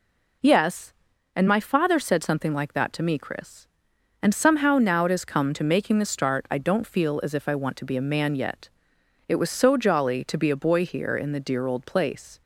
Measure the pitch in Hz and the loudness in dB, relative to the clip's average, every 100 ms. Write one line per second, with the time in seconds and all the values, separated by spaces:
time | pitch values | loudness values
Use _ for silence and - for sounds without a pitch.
0 | _ _ _ _ 269 226 160 - - _ | _ _ _ _ 4 6 4 -4 -20 _
1 | _ _ _ - 190 208 - 277 359 330 | _ _ _ 0 2 2 2 0 2 0
2 | - 170 - 156 160 143 147 143 123 - | 2 0 0 -2 -2 -4 -4 -2 -4 -2
3 | 170 147 - - - - _ _ _ _ | -2 -2 -6 -14 -14 -20 _ _ _ _
4 | _ _ 208 - 311 320 285 277 214 170 | _ _ 0 4 4 4 4 4 4 2
5 | 175 185 - - 143 147 151 180 - 214 | 2 0 -2 -2 0 0 0 0 2 -2
6 | 208 - 135 135 - 143 151 214 220 190 | -2 -2 -2 -2 -4 -4 0 -2 -2 -2
7 | 156 147 143 147 - 143 135 - 131 131 | -2 -2 -4 -4 -4 -4 -4 -8 -6 -4
8 | 139 151 147 139 110 - - _ _ _ | -2 -2 -2 -2 -4 -8 -16 _ _ _
9 | _ _ - 170 165 - 254 277 214 160 | _ _ -4 -2 -2 2 2 4 2 2
10 | 131 127 139 160 151 143 160 175 175 - | 0 -2 -4 -2 0 0 0 0 0 -6
11 | 143 120 143 143 139 127 131 127 - 190 | -4 -4 -4 -6 -4 -4 -2 -6 -4 -2
12 | 147 - - - | -2 -6 -16 -20